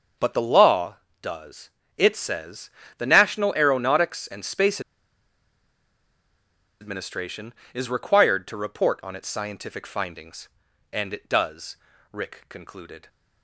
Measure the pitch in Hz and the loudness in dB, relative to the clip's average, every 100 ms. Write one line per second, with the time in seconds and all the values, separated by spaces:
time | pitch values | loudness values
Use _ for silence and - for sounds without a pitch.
0 | _ _ 120 123 117 151 196 95 90 - | _ _ -2 0 4 8 8 6 -2 -12
1 | _ _ 95 82 76 - - _ _ - | _ _ -10 -10 -12 -20 -20 _ _ 2
2 | 185 - - 87 80 101 - _ - _ | 2 2 -6 -6 -8 -16 -20 _ -20 _
3 | 120 170 202 - 202 156 147 131 123 151 | 4 6 6 2 -2 2 2 4 2 2
4 | 170 - - 101 - - 196 - - _ | 2 -4 -14 -12 -10 0 0 0 -12 _
5 | _ _ _ _ _ _ _ _ _ _ | _ _ _ _ _ _ _ _ _ _
6 | _ _ _ _ _ _ _ _ 104 95 | _ _ _ _ _ _ _ _ -10 -8
7 | - 95 90 - 110 - - 120 117 123 | -6 -8 -8 -10 -14 -18 -12 -8 -4 -6
8 | - 202 160 95 92 104 104 - 175 98 | 2 4 6 2 -4 -8 -8 0 0 0
9 | 95 95 - 110 104 98 113 98 - 104 | -8 -10 -8 -8 -8 -8 -10 -12 -8 -6
10 | 92 80 80 - - _ _ _ _ 104 | -6 -8 -18 -18 -20 _ _ _ _ -8
11 | 98 101 _ 113 85 80 - - _ _ | -6 -8 _ 0 0 -6 -18 -20 _ _
12 | _ 104 98 - _ 92 85 95 85 80 | _ -10 -10 -10 _ -16 -14 -16 -16 -18
13 | - _ _ _ | -20 _ _ _